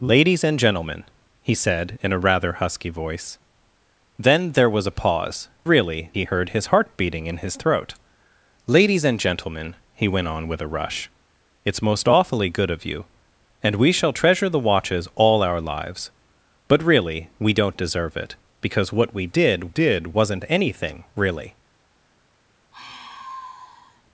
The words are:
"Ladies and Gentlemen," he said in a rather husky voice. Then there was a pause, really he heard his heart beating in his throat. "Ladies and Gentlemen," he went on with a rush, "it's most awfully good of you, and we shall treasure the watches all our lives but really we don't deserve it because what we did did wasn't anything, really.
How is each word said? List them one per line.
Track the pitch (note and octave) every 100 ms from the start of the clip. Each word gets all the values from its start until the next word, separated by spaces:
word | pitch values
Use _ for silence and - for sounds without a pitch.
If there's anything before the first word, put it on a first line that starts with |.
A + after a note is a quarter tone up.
"Ladies | A2+ B2 D#3+ F3
and | D#3 D3+
Gentlemen," | A#2 F#2 D#2+ D#2+ - _ _ _
he | -
said | A2+ G#2+ E2+ F2 A2+
in | G2
a | F#2+
rather | F#2+ F#2 F2
husky | - F2 - F2
voice. | E2 D#2+ D#2+ - - _ _ _ _ _ _ _ -
Then | A2 D#3 F3+
there | C3+ A#2+
was | G#2+ G2
a | -
pause, | G2+ E2 E2+ - - _
really | E3 D#3 F2 D#2+ E2
he | -
heard | F2+ A2 G#2+
his | A2 -
heart | G3 A3+ -
beating | F2+ E2
in | E2 E2+
his | F#2+
throat. | - D#3+ A#2 - - _ _ _ _ _ _ -
"Ladies | D3 G3+ F#3+
and | D3 A#2
Gentlemen," | F#2+ F2 - D#2+ D#2+ - _
he | _ G#2+
went | F#2 E2+
on | D#2+ D#2+
with | D#2
a | D#2
rush, | D#2 D#2 - - _ _ _ _ _
"it's | - -
most | G#2+ G#2 -
awfully | D#3+ F#3 A#2+ F#2+
good | F2 F#2+
of | E2
you, | E2 D#2 - _ _ _ _ _
and | G#2+ G2+
we | C#3
shall | F3+ E3
treasure | - D#3+ F3+ G3
the | D#3+
watches | A2+ G2 - F2+ F2
all | - A2 A2
our | F#2 F2
lives | D#2+ D2+ E2 F2+ - _ _ _ _ _ _
but | D#3
really | D#3+ C#3+ E2+ D#2+ E2 _
we | G#2+
don't | G#2 G2+
deserve | - F2 F2+ E2
it | - - - _ _
because | F#2 - F#2
what | G#2+ A#2
we | G#2
did | F2+ E3 D#3+ F2+ F2
did | D3+ D#3+ F#2 E2
wasn't | F#2 G#2+ F#2+ -
anything, | E3+ E3 - D#2+ C2+ -
really. | - G2 D#2+ C#2+ _ _ _ _ _ _ _ _ _ _ _ _ - - - C6+ C6+ C6 C6+ B5+ C6 C6 - - _ C6+